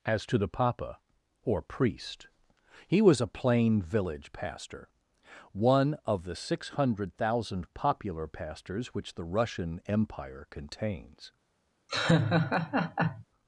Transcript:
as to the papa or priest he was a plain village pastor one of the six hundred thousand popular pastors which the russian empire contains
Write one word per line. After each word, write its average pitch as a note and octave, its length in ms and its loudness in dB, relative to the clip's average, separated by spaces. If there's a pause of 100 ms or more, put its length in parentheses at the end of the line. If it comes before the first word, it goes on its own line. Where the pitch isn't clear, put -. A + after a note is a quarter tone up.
as A2 220 0
to A#2+ 120 2
the G2 80 2
papa A#2 520 -2 (440)
or G#2 180 0
priest - 640 -2 (600)
he G3+ 160 4
was E3 180 8
a A2+ 60 2
plain A#2 560 4
village E2 480 -2
pastor - 580 -10 (640)
one C3+ 440 4 (100)
of G2+ 180 0
the F2 120 -6
six - 340 -6
hundred G#2 460 0
thousand A2 600 -2
popular F2 520 -2
pastors F2+ 680 -8
which G2+ 180 -6
the F2+ 120 -8
russian F2+ 600 -2
empire D2 640 -2
contains D2 840 -10 (2250)